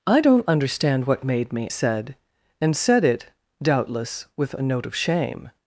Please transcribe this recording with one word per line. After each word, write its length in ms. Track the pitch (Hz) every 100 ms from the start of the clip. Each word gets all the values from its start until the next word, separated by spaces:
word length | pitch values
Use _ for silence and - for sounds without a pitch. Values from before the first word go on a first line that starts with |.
| -
"I 140 | 262
don't 260 | 302 254 226
understand 600 | 156 139 - 151 131 127
what 180 | 131
made 280 | 131 123 120
me," 160 | 117 117
said, 480 | - 123 110 113 - _ _ _ _
and 140 | 156
said 280 | 151 - 240
it, 240 | 151 117 - _ _ _
doubtless, 680 | 147 135 - 117 120 - - -
with 160 | 143
a 100 | -
note 220 | 135 127
of 100 | 120
shame. 560 | - - 170 123 123 - _